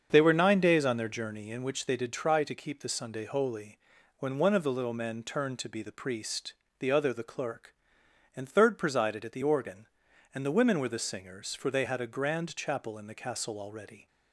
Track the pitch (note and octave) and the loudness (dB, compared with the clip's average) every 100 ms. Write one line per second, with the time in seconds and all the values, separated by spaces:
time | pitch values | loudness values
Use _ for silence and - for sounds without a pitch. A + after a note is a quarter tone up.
0 | _ D3+ D#3+ D#3+ F#3+ G3 F3 E3 C#3 A#2 | _ 8 8 6 6 6 6 6 4 0
1 | A2+ A2 A2 G#2+ G#2 A#2 C3 C3+ - B2 | -4 -4 -8 -8 -10 -6 -6 -4 -2 -2
2 | B2 - D#3+ D#3 D3 B2+ - C#3 B2 - | -2 -2 2 2 0 -6 -10 -10 -6 -6
3 | A#2 A2 G#2+ C#3 C3+ A2 G#2 - _ _ | -6 -8 -4 -2 -2 -4 -10 -20 _ _
4 | _ _ C3+ C3+ F3+ G#3 D3 B2+ B2 A#2 | _ _ -6 2 4 4 2 -2 -2 -4
5 | A2+ A2+ A2+ D3 C3+ B2 A#2 A2 G#2 - | -4 -6 -6 -4 -4 -6 -8 -8 -10 -8
6 | C#3 A2+ G#2 - - - _ _ C3 D3 | -6 -6 -6 -8 -10 -18 _ _ 0 2
7 | C#3+ A#2 - - B2 - - _ _ _ | 2 -4 -8 -6 -6 -8 -18 _ _ _
8 | _ _ _ - C3 - A#3 G3 E3 B2+ | _ _ _ -12 0 6 6 4 0 2
9 | A2 G#2 A2+ B2+ C#3 D3 G#2+ F#2+ A2 _ | 0 -2 -8 -2 2 2 0 -14 -20 _
10 | _ _ _ C3+ C#3 F3 B3 F3 B2+ A2+ | _ _ _ -6 0 4 4 4 0 -2
11 | - G2+ F#2+ F#2 - - C#3 C3+ A#2+ B2+ | -6 -8 -12 -14 -12 -4 -2 0 0 -4
12 | A#2+ C3+ C#3 E3 E3 - - C3+ A2+ G#2+ | -4 -4 -2 -2 -4 -6 -4 -4 -6 -12
13 | G#2 A2 B2+ A2+ - G#2 G2+ G#2+ G2+ G#2 | -14 -10 -10 -8 -8 -8 -10 -12 -16 -20
14 | _ _ _ | _ _ _